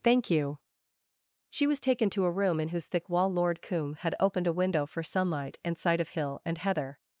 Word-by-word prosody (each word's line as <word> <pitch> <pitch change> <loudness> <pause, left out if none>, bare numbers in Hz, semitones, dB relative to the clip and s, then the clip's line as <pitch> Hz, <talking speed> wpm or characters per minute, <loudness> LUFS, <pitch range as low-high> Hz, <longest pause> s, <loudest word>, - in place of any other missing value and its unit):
"Thank 245 0 +4
you." 150 -4 +1 0.9
She 290 - +3
was 290 -1 +1
taken 245 -5 +3
to 195 -1 +1
a 175 - +2
room 185 -3 +1
in 155 0 -1
whose 170 -2 -3
thick 175 +1 -2
wall 180 +2 +3
Lord 175 -1 +1
Coombe 150 -5 -3
had 165 +2 -2
opened 190 -2 +2
a 170 - +3
window 180 -4 +1
for 165 +3 -5
sunlight 160 -6 -1
and 170 -1 -2
sight 170 0 +2
of 170 - -1
hill 145 -4 -3
and 165 0 -2
heather. 155 -7 -2
175 Hz, 215 wpm, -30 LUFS, 155-190 Hz, 0.9 s, Thank